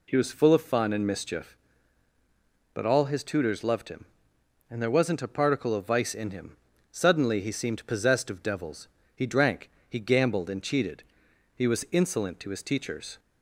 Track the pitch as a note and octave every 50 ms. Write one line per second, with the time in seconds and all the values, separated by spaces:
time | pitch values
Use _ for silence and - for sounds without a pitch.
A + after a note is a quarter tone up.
0 | _ - - C3 A#2 - - - D3 D#3 D#3+ D#3 D#3 - - A#2 A2+ G#2+ G#2 G#2
1 | G#2 G2+ G2 - - - F2+ E2 - - - _ _ _ _ _ _ _ _ _
2 | _ _ _ _ _ _ _ _ _ _ _ _ _ _ _ - - - B2+ D3
3 | C#3+ C3+ D3 C3 - - - D3+ B2+ A2+ G2+ F#2 - A2+ A#2 G#2 - - E2 D#2
4 | - _ _ _ _ _ _ _ _ _ _ _ _ _ A#2 A#2 A#2 A2+ A#2+ E3
5 | E3 E3+ E3+ C#3+ C3 A2 _ - D3 D3 C#3+ - - A#2+ A2 G2+ F#2 - A2+ A#2+
6 | A#2 - - G#2 A2 G#2 G2 F2+ D#2+ - - _ _ _ _ _ _ _ - -
7 | - F3 F3+ D#3 C#3 A#2 A2 G2+ F#2 A2 G2+ - - A#2+ A2+ - - - A#2+ G#2
8 | G2+ B2+ C3 B2 - - G2+ F2+ - G#2+ G2+ F2+ F2 D#2 D2 - - _ _ _
9 | _ _ _ _ C3 A#2+ - C3 C#3+ C3 F2 - - _ _ _ _ _ - A#2+
10 | G#2 G#2+ B2+ C3 C3 B2 G#2 G2 F2 F2+ G2 F#2+ - - D3 C#3 A2 F2 D2 -
11 | - _ _ _ _ _ _ _ _ _ _ - B2+ A#2+ A#2 A2 - - - F3
12 | F3+ F3 - A#2+ G#2 F#2 E2 - - G2 G2 - - - C#3 C3 - - D#2 D2
13 | - - - _ _ _ _ _